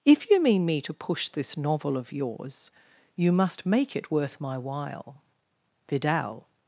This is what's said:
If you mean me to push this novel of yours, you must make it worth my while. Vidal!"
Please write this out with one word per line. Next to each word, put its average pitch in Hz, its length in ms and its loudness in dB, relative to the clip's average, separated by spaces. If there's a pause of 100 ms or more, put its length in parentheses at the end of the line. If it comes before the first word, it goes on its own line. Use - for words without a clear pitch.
If - 280 6
you 381 100 6
mean 208 240 4
me 156 160 0
to 156 140 -10
push - 320 -4
this - 280 -6
novel 147 400 -2
of 127 160 -6
yours, 127 600 -8 (460)
you 175 160 4
must 185 320 0
make 220 320 0
it - 140 -8
worth 147 280 -2
my 135 180 -8
while. 135 680 -10 (680)
Vidal!" 139 600 -2 (200)